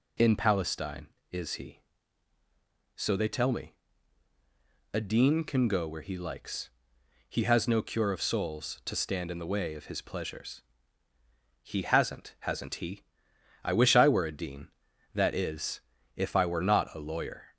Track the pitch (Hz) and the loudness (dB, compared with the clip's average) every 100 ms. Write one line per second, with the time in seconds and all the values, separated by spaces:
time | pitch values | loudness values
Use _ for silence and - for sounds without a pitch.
0 | _ - 117 107 110 101 87 - 76 73 | _ 4 4 6 4 2 0 -4 -6 -6
1 | 76 _ _ 90 82 - 73 - _ _ | -12 _ _ -6 -6 -8 -10 -14 _ _
2 | _ _ _ _ _ _ _ _ _ - | _ _ _ _ _ _ _ _ _ -6
3 | - 98 107 - 127 98 73 _ _ _ | -2 0 0 0 0 0 -6 _ _ _
4 | _ _ _ _ _ _ _ _ _ 110 | _ _ _ _ _ _ _ _ _ -6
5 | 101 110 135 160 156 131 120 95 82 80 | 0 4 4 2 0 0 2 0 -2 -6
6 | 76 90 87 67 - - - _ _ _ | -6 -6 -6 -8 -10 -12 -12 _ _ _
7 | _ _ _ - 110 117 120 113 - 117 | _ _ _ -2 4 4 4 0 0 0
8 | 107 95 - 110 85 78 - - - - | 0 0 -2 -2 -2 -6 -10 -10 -6 -6
9 | - 95 87 87 82 101 85 78 - 82 | -2 -4 -4 -4 -2 -2 -2 -6 -8 -10
10 | - 90 85 - - - _ _ _ _ | -8 -6 -6 -10 -14 -16 _ _ _ _
11 | _ _ _ _ _ _ - 98 - 131 | _ _ _ _ _ _ -4 -4 4 4
12 | - - - _ - 80 69 - 87 98 | 2 -6 -16 _ -6 -6 -8 -8 -8 -8
13 | _ _ _ _ _ _ - 131 123 123 | _ _ _ _ _ _ 0 4 6 8
14 | 147 110 80 76 78 69 69 _ _ _ | 6 4 -2 -6 -8 -8 -14 _ _ _
15 | _ 101 95 - 87 78 - - _ _ | _ 0 2 2 -2 -4 -8 -10 _ _
16 | _ - 95 98 90 85 92 104 - 80 | _ -4 0 2 2 0 2 2 2 -8
17 | 76 80 73 - - | -6 -6 -6 -10 -16